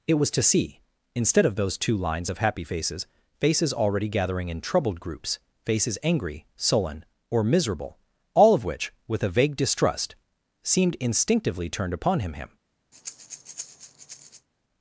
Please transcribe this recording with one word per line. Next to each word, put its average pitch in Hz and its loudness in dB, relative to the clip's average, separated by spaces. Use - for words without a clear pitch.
It 160 4
was 147 2
to - 0
see, - 0
instead 123 4
of 110 0
those 98 0
two - 0
lines 87 -2
of 90 -6
happy 104 -2
faces, 82 -6
faces 156 0
already 104 0
gathering 92 -2
in 82 -6
troubled 117 -2
groups, - -8
faces 110 -2
angry, 104 -2
sullen, 82 0
or 117 2
miserable, 110 0
all 208 8
of 120 0
which, - -6
with 113 -2
a 101 0
vague 131 2
distrust, - 0
seemed 180 2
instinctively 107 0
turned 90 -2
upon 175 0
him 85 -4
him. 67 -12